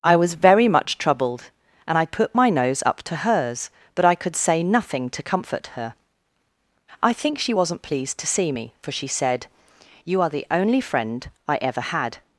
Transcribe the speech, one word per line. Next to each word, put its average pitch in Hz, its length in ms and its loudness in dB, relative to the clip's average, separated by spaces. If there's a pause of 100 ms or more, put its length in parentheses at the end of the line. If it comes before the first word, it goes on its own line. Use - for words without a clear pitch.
I 170 120 6
was 170 180 2
very 196 340 6
much - 300 2
troubled, 127 540 -2 (340)
and 165 120 -2
I 165 80 2
put - 280 -2
my 247 160 4
nose 135 360 0
up - 180 0
to 165 140 -6
hers, 143 520 -2 (240)
but 175 120 0
I 175 100 6
could 170 200 -6
say 165 280 0
nothing 175 480 0
to - 120 -10
comfort - 520 -4
her. 113 200 -10 (1080)
I 233 100 4
think 302 240 -4
she - 160 -2
wasn't 180 320 0
pleased 135 360 -6
to - 80 -8
see 170 260 0
me, 113 320 -6
for - 80 -8
she - 160 -8
said, 127 400 -2 (560)
"You 185 180 0
are 170 80 2
the 147 220 -6
only 214 300 2
friend 120 480 -4 (180)
I 147 140 0
ever 127 200 -2
had." 127 380 -4 (200)